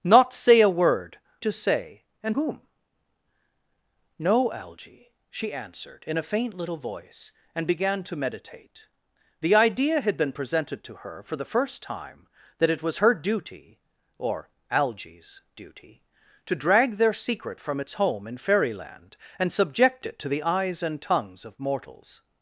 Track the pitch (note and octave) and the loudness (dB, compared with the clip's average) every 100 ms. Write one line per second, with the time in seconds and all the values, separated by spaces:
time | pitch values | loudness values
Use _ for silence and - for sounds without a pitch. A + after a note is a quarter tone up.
0 | F3 A3+ B3 - - A#3 G#3 E3+ F3 A2 | 8 8 8 4 6 8 6 4 2 2
1 | F2 - _ _ A3 - - C3+ E2 G#2 | -4 -18 _ _ -2 0 2 0 -2 -20
2 | _ _ A3 A3 D#4 - _ _ _ _ | _ _ -4 -2 -4 -6 _ _ _ _
3 | _ _ _ _ _ _ _ _ _ _ | _ _ _ _ _ _ _ _ _ _
4 | _ _ D#3+ A#3 B3+ A2+ F2+ E2+ - - | _ _ 2 2 2 -4 -12 -16 -18 -20
5 | _ _ _ - A3 C#3+ G2+ - - C3+ | _ _ _ -6 -6 -6 -8 -8 -10 -12
6 | - D#3+ D#3 G#3+ A#3+ F3+ E3+ E3 B2 F#2 | -4 -4 -2 -2 -2 -6 -6 -6 -6 -8
7 | F2 - - _ _ - D#3+ E3+ F#3+ G3 | -8 -6 -6 _ _ -6 -2 0 0 -2
8 | F3+ D#3+ C3+ G#2+ - - - - - _ | -4 -4 -4 -4 -12 -16 -20 -20 -20 _
9 | _ _ _ _ E3 G#3 A3+ G#3 C#4+ D#4+ | _ _ _ _ 4 6 4 2 0 2
10 | G#3 D3+ C#3+ C3 C3 D#3+ D3 C3+ - G2+ | 0 0 -2 -2 -2 0 -2 -8 -10 -14
11 | G2 E2+ - C#3 C3+ A#3 C4+ - - F#2+ | -12 -14 -10 -8 -2 -2 0 -4 -6 -10
12 | G2+ - _ _ - _ D#3+ D#3+ D#3+ D3+ | -10 -18 _ _ -20 _ 0 2 -2 4
13 | G#3+ F#3+ D3+ A3 - E2 C#2+ _ _ _ | 4 4 0 -2 -4 -16 -20 _ _ _
14 | _ _ A#2+ F2+ - _ _ B2+ C#3 G#2 | _ _ -4 -4 -8 _ _ 0 0 -4
15 | E2 E2+ - - _ - F2 - - A2+ | -14 -14 -14 -14 _ -18 -16 -18 -20 -20
16 | _ _ _ _ - E3 C#3+ G#3 C4 G3+ | _ _ _ _ -6 -2 4 4 4 2
17 | A3+ G3+ - A#3 A2+ F#2+ - C#3 C#3 - | 2 2 0 -2 -6 -10 -6 -4 -2 0
18 | G3 G#2+ G#2 B2 - G3+ C3+ G2+ D#2+ - | 0 -2 -10 -8 0 2 2 -4 -12 -18
19 | F2 - - - F#3 - F3+ - B3+ B3+ | -20 -20 -20 -4 0 2 2 4 4 2
20 | G#2 - C#3 C#3+ D#3 F#3 F#3+ F3 E3 D3+ | -12 -8 -4 -2 -2 -2 -2 -2 -4 -6
21 | - E3+ G2+ F#2 A2+ - C#3 C#3 - B1+ | 0 0 0 -8 -10 -6 -4 -4 -6 -16
22 | - - _ _ | -14 -16 _ _